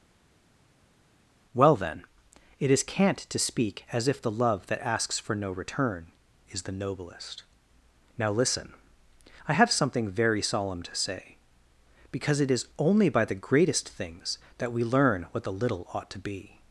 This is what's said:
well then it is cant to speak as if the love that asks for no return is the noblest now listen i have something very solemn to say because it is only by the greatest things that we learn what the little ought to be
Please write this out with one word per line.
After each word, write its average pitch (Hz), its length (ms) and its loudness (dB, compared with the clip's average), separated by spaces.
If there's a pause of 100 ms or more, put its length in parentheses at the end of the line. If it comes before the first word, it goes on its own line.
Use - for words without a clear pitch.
(1500)
well 139 200 8
then 87 300 -6 (540)
it 139 100 -2
is 139 140 4
cant 190 340 2
to - 220 -8
speak - 520 -2
as 120 160 -2
if 139 140 0
the 120 100 -2
love 110 360 0
that - 180 -4
asks - 340 -2
for - 160 -4
no 101 160 -4
return 92 600 -4 (400)
is 98 120 -10
the - 80 -8
noblest 95 720 -8 (760)
now 110 120 0
listen 107 440 0 (720)
i 156 60 0
have 196 200 4
something 120 380 0
very 110 320 2
solemn 95 420 -4
to - 120 -16
say - 420 -6 (720)
because 147 300 0
it 135 100 2
is 120 160 0 (100)
only 196 320 4
by 117 140 2
the 101 120 -2
greatest 139 520 2
things 87 520 -10 (180)
that 120 160 -6
we 117 100 0
learn 117 480 2
what 113 140 -6
the 101 80 -4
little 98 400 -2
ought - 180 -6
to 104 80 -12
be 95 520 -12